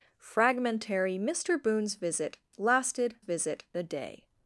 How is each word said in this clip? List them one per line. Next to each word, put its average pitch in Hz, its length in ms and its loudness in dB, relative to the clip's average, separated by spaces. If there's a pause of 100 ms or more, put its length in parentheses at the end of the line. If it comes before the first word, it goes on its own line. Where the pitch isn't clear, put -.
(180)
FRAGMENTARY 220 1000 0
Mister 311 400 0
Boone's 214 340 0
visit 165 460 -4 (180)
lasted 240 640 2
visit 160 560 -4
a 175 80 -2
day. 139 440 -8 (180)